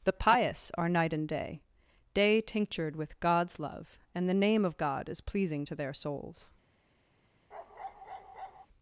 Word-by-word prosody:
The 190 Hz, -, +3 dB
pious 225 Hz, +3 st, +3 dB
are 170 Hz, 0 st, +1 dB
night 165 Hz, -1 st, +2 dB
and 155 Hz, -1 st, -2 dB
day 155 Hz, 0 st, -6 dB, 0.5 s
day 210 Hz, +2 st, +6 dB
tinctured 205 Hz, -8 st, -3 dB
with 155 Hz, -1 st, -9 dB
God's 170 Hz, 0 st, +2 dB
love, 145 Hz, -2 st, -10 dB, 0.2 s
and 180 Hz, +1 st, -1 dB
the 185 Hz, -, +2 dB
name 205 Hz, +2 st, +4 dB
of 170 Hz, -4 st, -2 dB
God 150 Hz, -2 st, -2 dB
is 160 Hz, +1 st, -8 dB
pleasing 175 Hz, -8 st, -2 dB
to -, -, -9 dB
their 140 Hz, -2 st, -5 dB
souls. 145 Hz, 0 st, -7 dB
170 Hz, 145 wpm, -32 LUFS, 155-195 Hz, 0.5 s, day